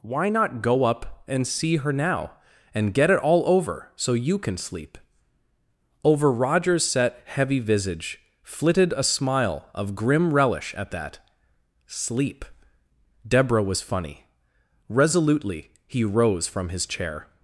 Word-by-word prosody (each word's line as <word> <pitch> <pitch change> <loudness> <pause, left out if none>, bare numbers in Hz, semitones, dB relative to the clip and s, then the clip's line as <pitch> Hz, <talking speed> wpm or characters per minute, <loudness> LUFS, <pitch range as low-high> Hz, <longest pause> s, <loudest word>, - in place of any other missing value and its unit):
"Why 135 - -2
not 210 - 0
go 125 +3 +2
up 115 -1 -2
and 130 -1 -2
see 160 +6 0
her 150 0 -2
now 150 +5 -2 0.4
and 105 -2 -1
get 145 - +4
it 195 - +6
all 165 +3 +4
over 180 0 +1
so 125 - -1
you 135 +12 0
can 145 - -6
sleep." 85 -3 -10 1.1
Over 150 -1 +5
Roger's 170 +7 +2
set 125 -7 +1
heavy 135 -1 0
visage 100 -7 -2 0.2
flitted 175 +4 +2
a 135 - -2
smile 130 - 0
of 100 0 -6
grim 145 - +2
relish 140 -3 +2
at - - -8
that. - - -9 0.7
Sleep! 135 +3 -4 0.8
Deborah 120 -1 +4
was 95 -2 -2
funny. 80 -6 -7 0.6
Resolutely 145 - +2 0.2
he 120 -3 -2
rose 105 -5 +2
from 90 +1 -6
his 90 -1 -3
chair. - - -6
130 Hz, 140 wpm, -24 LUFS, 105-155 Hz, 1.1 s, it